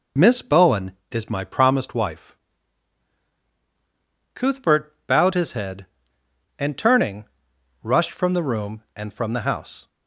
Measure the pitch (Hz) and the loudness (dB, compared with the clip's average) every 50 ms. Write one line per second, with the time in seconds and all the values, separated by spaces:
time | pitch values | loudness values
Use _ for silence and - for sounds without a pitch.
0 | _ _ _ 135 160 226 247 - - - 143 160 180 156 113 98 95 95 - _ | _ _ _ 4 4 4 4 2 -2 2 4 4 4 4 2 0 -4 -8 -10 _
1 | _ _ - 117 - - 113 95 95 - - - 131 131 135 135 123 - - 120 | _ _ -8 -8 -6 -4 -6 -6 -6 -6 0 2 2 4 4 0 -4 -4 -4 -2
2 | 107 87 80 - - - _ _ _ _ _ _ _ _ _ _ _ _ _ _ | -2 -2 -4 -10 -20 -20 _ _ _ _ _ _ _ _ _ _ _ _ _ _
3 | _ _ _ _ _ _ _ _ _ _ _ _ _ _ _ _ _ _ _ _ | _ _ _ _ _ _ _ _ _ _ _ _ _ _ _ _ _ _ _ _
4 | _ _ _ _ _ _ _ - - 262 262 - - 165 151 151 - _ _ _ | _ _ _ _ _ _ _ -2 -2 -2 -2 0 2 2 2 2 0 _ _ _
5 | _ - 127 143 175 185 175 180 170 - - 117 101 95 95 101 98 _ _ _ | _ 2 2 4 4 2 2 0 -4 -2 -4 -6 -6 -6 -8 -12 -16 _ _ _
6 | _ _ _ _ _ _ _ _ _ _ _ - 139 147 143 - - 220 254 240 | _ _ _ _ _ _ _ _ _ _ _ -6 -6 -6 -6 0 0 2 2 2
7 | 160 107 98 104 110 _ _ _ _ _ _ _ _ _ _ _ - 110 123 151 | 0 -2 -4 -10 -14 _ _ _ _ _ _ _ _ _ _ _ -2 2 2 2
8 | 170 - - - 185 180 180 180 165 139 117 107 104 101 107 104 _ _ _ - | 2 0 -4 -2 -2 0 0 0 -2 -2 -2 -2 -4 -6 -8 -12 _ _ _ -10
9 | 107 104 - - 120 107 117 120 104 135 120 76 - - - - - _ _ _ | -10 -10 -6 -6 -4 -4 -4 -2 -2 -2 -4 -4 -8 -16 -20 -20 -20 _ _ _
10 | _ | _